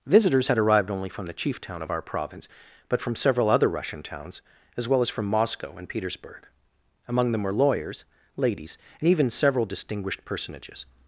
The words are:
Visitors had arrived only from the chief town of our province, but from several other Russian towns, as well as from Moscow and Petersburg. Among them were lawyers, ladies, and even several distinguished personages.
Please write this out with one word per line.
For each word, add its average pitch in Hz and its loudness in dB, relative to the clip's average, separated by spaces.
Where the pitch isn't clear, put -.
Visitors 143 6
had 120 4
arrived 107 4
only 95 -4
from 120 -8
the 85 -8
chief - -6
town 85 -8
of 80 -6
our 82 -4
province, 80 -8
but 123 0
from 120 -4
several 120 2
other 123 6
Russian 78 -6
towns, 76 -12
as 117 -6
well 131 2
as 120 0
from 107 -4
Moscow 104 -2
and 90 -12
Petersburg. - -8
Among 123 2
them 107 0
were 98 0
lawyers, 101 0
ladies, 98 -2
and 156 2
even 156 4
several 127 2
distinguished 98 -6
personages. - -10